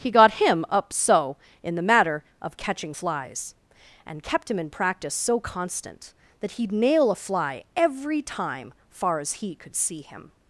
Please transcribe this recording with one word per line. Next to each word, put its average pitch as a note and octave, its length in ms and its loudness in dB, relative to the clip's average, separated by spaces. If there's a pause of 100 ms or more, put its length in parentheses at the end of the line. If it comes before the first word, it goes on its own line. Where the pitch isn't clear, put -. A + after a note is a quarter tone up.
He B3+ 80 -2
got A3 220 10
him G3 360 2
up - 260 -2
so D3 440 2 (240)
in E3+ 140 -6
the E3+ 80 -2
matter F3+ 400 4 (180)
of - 160 -10
catching E3+ 380 -8
flies, D3 640 -8 (500)
and D#3 180 -12
kept - 280 -4
him G#3 80 0
in D#3+ 100 -4
practice F3+ 460 -4
so A#3+ 260 0
constant, - 720 -10 (280)
that G#3 120 -6
he'd A3+ 180 -4
nail B3 400 4
a G3 60 0
fly D#3 480 -4 (100)
every D4 460 0
time C3 540 -8 (160)
far E3+ 300 -2
as D3 140 -6
he F#3+ 200 -8
could - 200 -20
see D#3+ 280 -4
him. A#2+ 300 -20 (180)